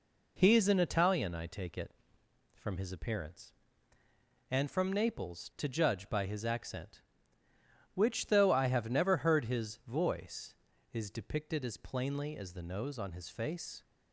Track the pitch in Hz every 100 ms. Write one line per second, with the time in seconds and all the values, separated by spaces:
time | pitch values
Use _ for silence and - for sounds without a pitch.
0 | _ _ _ - 190 233 190 190 180 -
1 | 175 180 95 85 82 - 90 - 87 _
2 | _ _ _ _ _ _ 107 90 95 90
3 | - 107 78 - - _ _ _ _ _
4 | _ _ _ _ _ 131 143 - 185 202
5 | 226 - 90 85 - - 147 139 156 95
6 | 95 107 98 104 113 117 - 87 87 -
7 | _ _ _ _ _ _ _ _ _ -
8 | 226 - - 202 196 135 131 127 110 127
9 | 180 165 160 156 117 123 110 - - 127
10 | 175 82 - - - _ _ _ _ 117
11 | 104 - - 151 - 156 127 - - 127
12 | 131 143 147 127 95 90 85 95 135 127
13 | 98 87 - - 117 170 - - _ _
14 | _